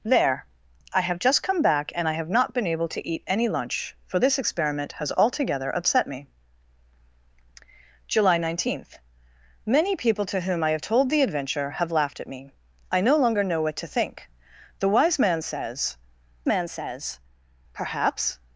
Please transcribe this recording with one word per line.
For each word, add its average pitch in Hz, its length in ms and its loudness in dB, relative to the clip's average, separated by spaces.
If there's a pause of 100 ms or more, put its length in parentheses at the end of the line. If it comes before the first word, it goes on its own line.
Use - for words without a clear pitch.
There! 160 440 2 (440)
I 190 100 2
have 175 180 -4
just - 240 2
come 381 180 0
back, 151 320 2
and 165 160 0
I 156 40 -2
have 160 140 -4
not 220 280 0
been 233 100 0
able 165 220 0
to - 200 -8
eat 165 200 -4
any 220 200 0
lunch, 139 480 -4 (120)
for - 100 -2
this 269 220 2
experiment 147 540 -4
has 147 200 -6
altogether 180 640 0
upset - 320 0
me. 139 220 -10 (1800)
July 196 300 4
nineteenth. 165 600 -4 (680)
Many 330 320 2
people 214 300 2
to 190 120 -2
whom 170 240 0
I 160 80 2
have 156 120 0
told 254 280 2
the 294 120 4
adventure 143 460 -2
have 165 220 -2
laughed 151 300 0
at - 80 -10
me. 135 240 -12 (360)
I 185 120 2
no 254 160 4
longer 226 260 2
know 175 180 0
what 156 140 0
to - 140 -8
think. - 400 -4 (500)
The 196 80 0
wise 254 320 4
man 180 220 2
says 135 560 -6 (500)
man 190 200 2
says: 147 520 -8 (540)
Perhaps? - 640 -2 (180)